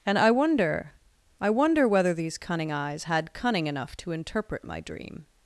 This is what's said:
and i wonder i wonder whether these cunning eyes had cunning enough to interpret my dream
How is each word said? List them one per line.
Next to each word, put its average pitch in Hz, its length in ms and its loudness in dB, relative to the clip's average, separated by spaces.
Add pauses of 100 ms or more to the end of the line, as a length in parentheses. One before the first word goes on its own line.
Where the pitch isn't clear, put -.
and 202 120 2
i 220 140 6
wonder 240 640 2 (460)
i 202 100 0
wonder 285 380 4
whether 190 260 4
these 160 240 -4
cunning 160 340 -4
eyes 147 340 -4
had 160 280 -2
cunning 202 340 0
enough 139 300 -6
to - 140 -8
interpret 165 520 -6
my - 180 -8
dream - 440 -12 (200)